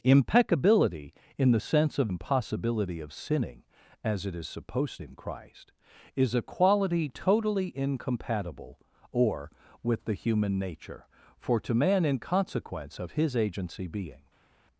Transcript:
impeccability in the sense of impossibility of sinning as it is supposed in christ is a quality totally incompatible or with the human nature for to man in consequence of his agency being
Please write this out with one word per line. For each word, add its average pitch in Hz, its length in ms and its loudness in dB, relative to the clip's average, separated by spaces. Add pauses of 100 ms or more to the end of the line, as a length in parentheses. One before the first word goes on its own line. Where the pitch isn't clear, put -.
impeccability 135 1080 4 (240)
in 131 140 6
the 113 80 6
sense 151 400 2
of 117 100 2
impossibility 104 920 -2
of 76 120 -10
sinning 92 500 -4 (400)
as 101 240 -2
it 92 80 -2
is 82 140 -6
supposed - 520 -6
in 67 140 -12
christ - 560 -12 (440)
is 123 200 2
a 117 80 2
quality 180 680 0
totally 202 720 0
incompatible 117 1000 -4 (340)
or 98 400 0 (320)
with 117 200 0
the 107 100 -2
human 104 440 0
nature 82 480 -8 (320)
for 117 220 0
to - 120 -4
man 170 320 2
in 139 140 0
consequence 104 800 -4
of 90 140 -6
his 147 240 0
agency 95 500 -2
being 82 380 -8 (540)